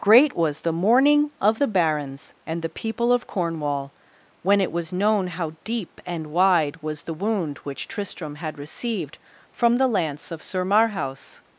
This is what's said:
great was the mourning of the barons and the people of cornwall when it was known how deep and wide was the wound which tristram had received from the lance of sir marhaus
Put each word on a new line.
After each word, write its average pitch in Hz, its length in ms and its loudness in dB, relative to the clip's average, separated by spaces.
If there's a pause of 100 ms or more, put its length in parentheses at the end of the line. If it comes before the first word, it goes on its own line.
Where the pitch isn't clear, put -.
great 240 340 6
was 156 260 0
the 165 120 0
mourning 269 560 2 (100)
of 220 200 2
the 247 100 2
barons 151 640 -2 (120)
and 165 160 -2
the 160 80 -4
people 233 420 -2
of 247 160 0
cornwall 147 680 -2 (480)
when 202 200 4
it 165 100 0
was 165 220 -4
known 196 340 2
how 165 240 -4 (140)
deep 226 400 -6
and 160 220 -4
wide 165 540 2
was 151 200 -4
the 165 120 -4
wound 175 460 -2
which - 260 -6
tristram 165 500 -6
had 151 220 -6
received 170 600 -4 (340)
from 233 240 2
the 262 120 2
lance 165 440 -2
of 160 100 -6
sir 185 220 -4
marhaus 196 800 0 (160)